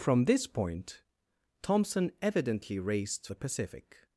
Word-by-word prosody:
From 125 -3 +5
this 255 - +5
point 90 -4 -5 0.6
Thompson 200 -2 +2
evidently 115 - 0
raced 105 +1 -2
the 100 - -8
Pacific. 120 -4 -6
125 Hz, 115 wpm, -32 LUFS, -, 0.6 s, From